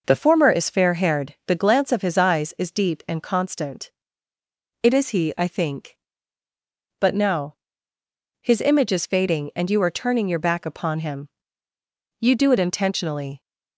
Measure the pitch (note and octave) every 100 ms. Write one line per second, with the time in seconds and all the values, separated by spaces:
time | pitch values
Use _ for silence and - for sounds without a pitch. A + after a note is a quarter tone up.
0 | - C#3 D4 D#4+ C#4 E3 - - F3+ E3+
1 | F3+ D3+ C#3 - - F3 G3+ B3+ C#4 A#3
2 | F#3 E3+ F#3 D#3+ D3+ - F3 - F#3+ D#3
3 | - E3 - F#3 F#3 - D3 C3 - _
4 | _ _ _ _ _ _ _ _ A#3+ C4
5 | C4+ F#3+ D#3+ - F3 - D#3 C#3 - _
6 | _ _ _ _ _ _ _ _ _ _
7 | F#3+ G3+ G#3 E3 C#3+ _ _ _ _ _
8 | _ _ _ _ - A3+ B3 D4 A#3+ F3+
9 | - F#3 F#3 D#3 D3 - F3+ G#3 F3 -
10 | B3 B3 G3 E3 E3+ E3+ D#3 - E3 D#3
11 | D#3+ C#3 C#3+ _ _ _ _ _ _ _
12 | _ _ A#3 B3 C#4 A#3 F3+ - G3 F#3+
13 | E3 D3 C#3 C#3 _ _ _